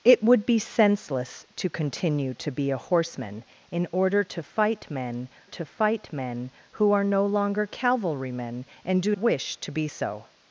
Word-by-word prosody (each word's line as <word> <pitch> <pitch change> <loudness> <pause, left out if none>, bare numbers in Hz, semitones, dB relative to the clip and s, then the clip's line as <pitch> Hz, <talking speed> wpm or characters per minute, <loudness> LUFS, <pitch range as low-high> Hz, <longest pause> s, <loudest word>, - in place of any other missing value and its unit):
It 245 -2 +8
would 225 -1 +6
be 235 -2 +5
senseless 205 - +1
to 185 - -1
continue 145 -3 -1
to 150 - -5
be 140 +1 -1
a 135 - 0
horseman 130 - -2 0.3
in 175 +1 -1
order 190 +3 +3
to 180 -2 -7
fight 215 +7 -1
men 125 -3 -5 0.2
to 170 - -8
fight 215 +7 -1
men 125 -3 -6 0.2
who 210 -1 +3
are 200 -1 +4
no 200 0 +3
longer 205 +1 +1
cavalrymen 135 - -2 0.2
and 185 0 +2
do 210 +3 +2
wish 205 - 0
to - - -7
be 155 +1 -1
so. 150 - -5
175 Hz, 165 wpm, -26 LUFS, 135-205 Hz, 0.3 s, It